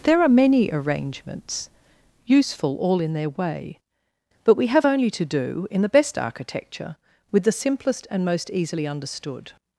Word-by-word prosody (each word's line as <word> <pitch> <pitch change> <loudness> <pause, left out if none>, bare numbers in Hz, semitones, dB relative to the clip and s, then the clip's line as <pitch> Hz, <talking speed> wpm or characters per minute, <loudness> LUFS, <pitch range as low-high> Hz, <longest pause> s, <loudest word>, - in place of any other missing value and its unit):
There 325 +3 +5
are 320 - +5
many 255 -3 +6
arrangements, 145 -2 -5 0.6
useful 250 - +2
all 185 0 +1
in 160 -1 -3
their 155 -1 -3
way, 165 +2 -7 0.7
but 445 -2 +6
we - - +1
have 285 +4 +4
only 270 -5 +3
to 175 -3 -4
do, 150 +6 -4
in 195 -1 -1
the 210 - +1
best 290 +4 +4
architecture, - - -8 0.4
with 205 - +3
the 225 - +4
simplest 275 +1 -3
and 195 -4 -2
most 175 -1 -2
easily 165 -4 -3
understood. 145 -1 -9
190 Hz, 160 wpm, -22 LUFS, -, 0.7 s, many